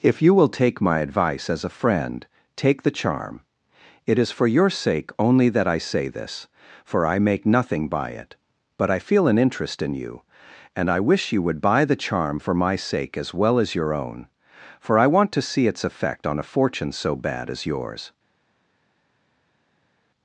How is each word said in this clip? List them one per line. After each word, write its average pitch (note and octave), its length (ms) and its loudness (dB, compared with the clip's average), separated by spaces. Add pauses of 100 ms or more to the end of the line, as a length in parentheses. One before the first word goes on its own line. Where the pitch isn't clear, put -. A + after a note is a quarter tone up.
"If B2+ 180 4
you E3+ 140 6
will F3+ 160 6
take B2 320 0
my F2 160 4
advice D2+ 500 -2
as E2 160 -4
a F2 140 -8
friend, C#2 480 -2 (300)
take C#3 260 0
the - 160 0
charm; A#1+ 440 -6 (680)
it A2 100 2
is A#2+ 140 0
for B2 160 0
your E3+ 240 2
sake D#2+ 480 -4
only B2 300 4
that G2+ 180 0
I E2+ 100 0
say C#2+ 300 -4
this, A#1 400 -12 (360)
for F2 220 0
I F2 140 0
make G#2 260 2
nothing G#2+ 420 2
by C#2 220 -4
it, A1 260 -16 (420)
but F#2+ 120 0
I F#2+ 80 0
feel G3 300 2
an A2 100 4
interest A#2 420 0
in C#2+ 140 -4
you, A#1+ 300 -10 (520)
and F2+ 140 -2
I F2 100 0
wish D#3 320 0
you G2+ 120 0
would D#2+ 180 -2
buy A2+ 240 4
the C#3+ 100 0
charm D2+ 440 -2
for F#2 160 -2
my F2+ 200 0
sake D2 400 -6
as D2 160 -8
well A2 280 2
as G#2 160 -2
your D#2 180 0
own, B1 320 -8 (540)
for - 180 2
I A#2 80 6
want G3 280 4
to D3 80 0
see B2+ 260 0
its - 160 -2
effect - 440 -4
on D2+ 140 -2
a C#2+ 40 -6
fortune B2+ 500 -2
so D#2 200 -4
bad B1 360 -6
as C2 160 -10
yours. B1 480 -6 (2000)